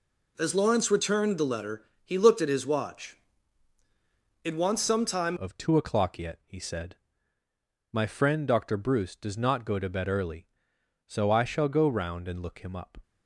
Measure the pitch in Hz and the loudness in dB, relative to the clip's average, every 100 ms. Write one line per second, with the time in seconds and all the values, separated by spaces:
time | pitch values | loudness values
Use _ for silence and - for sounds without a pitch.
0 | _ _ _ - 160 180 208 233 226 202 | _ _ _ -6 -2 2 4 2 2 2
1 | - 208 208 180 143 113 104 110 _ _ | 2 0 0 0 0 -2 -4 -10 _ _
2 | _ 185 220 226 151 139 123 147 104 - | _ 6 6 6 0 0 0 -2 -2 -10
3 | - - _ _ _ _ _ _ _ _ | -18 -20 _ _ _ _ _ _ _ _
4 | _ _ _ _ 170 160 180 214 - 220 | _ _ _ _ -6 0 0 0 0 0
5 | 226 185 170 175 95 - - 156 - 110 | 0 -2 -2 -4 -8 -6 2 2 2 0
6 | 92 - 85 - _ 92 - 82 90 - | 0 -2 -10 -10 _ -14 -8 -8 -8 -14
7 | _ _ _ _ _ _ _ _ _ 110 | _ _ _ _ _ _ _ _ _ -2
8 | 107 - 139 156 139 113 - 101 113 131 | -2 0 2 2 2 0 2 -4 0 0
9 | 90 - 107 101 123 131 113 101 95 92 | 0 -6 -8 -2 0 0 -2 -2 -2 -2
10 | 92 98 87 80 _ _ _ _ _ _ | 0 -2 -2 -8 _ _ _ _ _ _
11 | _ - 104 110 120 - 147 147 156 110 | _ 0 4 4 2 0 0 2 2 2
12 | 87 87 90 90 87 - 90 92 - - | -4 -6 -6 -6 -8 -10 -10 -10 -12 -18
13 | _ _ | _ _